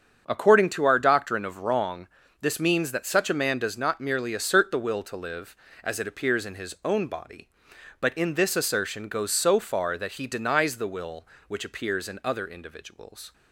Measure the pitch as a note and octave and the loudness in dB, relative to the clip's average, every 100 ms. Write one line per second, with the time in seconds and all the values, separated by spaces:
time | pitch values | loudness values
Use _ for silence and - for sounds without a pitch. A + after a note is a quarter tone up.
0 | _ _ - - G3 G#3+ F#3 - C#3 B2+ | _ _ -6 4 8 8 8 2 4 6
1 | C3+ C#3+ - A2+ G2 F#2 G2+ B2+ G2 F2+ | 6 4 2 -4 -4 -4 0 0 0 -6
2 | F#2 _ _ _ D3 - E3 E3+ D#3 B2 | -14 _ _ _ -4 0 2 2 0 -4
3 | - F#3+ G3 D#3+ C3+ C3 A#2 G#2+ C#3 - | 0 0 2 0 0 0 -2 -2 -4 -2
4 | C#3 C3+ A#2+ G#2+ - F#3+ G3 C#3 A#2 G#2+ | -2 -2 -2 -4 2 4 4 -2 -2 -4
5 | G2 F#2+ F2 E2+ G2 - - - - A2+ | -4 -8 -8 -8 -10 -20 -20 -10 -8 -4
6 | G#2 - C3+ A#2+ G#2 F#2 F#2 - D#3 G#3+ | -6 -2 0 0 -2 -10 -12 -6 -2 -2
7 | D#3 F2+ - E2 - _ _ - - - | -2 -8 -10 -20 -20 _ _ -20 -20 -2
8 | B2+ - E3+ D#3 F#3+ F3 - G#2+ G2 G#2 | -2 0 -2 2 0 0 0 0 -2 -6
9 | G#2+ A2 G#2 - - G#3 - G2+ F2 F2 | -6 -4 -2 2 4 2 2 -2 -2 -2
10 | G2 - C3 A#2+ A#2 D3 D#3 A#2+ G#2 F#2 | -6 -6 -6 -4 2 2 2 0 -4 -4
11 | E2+ D#2+ _ - _ G#2 G#2 - A2 G2 | -8 -10 _ -20 _ -8 -8 -6 -2 -2
12 | F2+ G2 B2+ A2+ F#2 F2 E2 D#2+ - - | -4 -6 -4 -4 -6 -12 -16 -16 -18 -18
13 | - - - _ _ | -20 -18 -20 _ _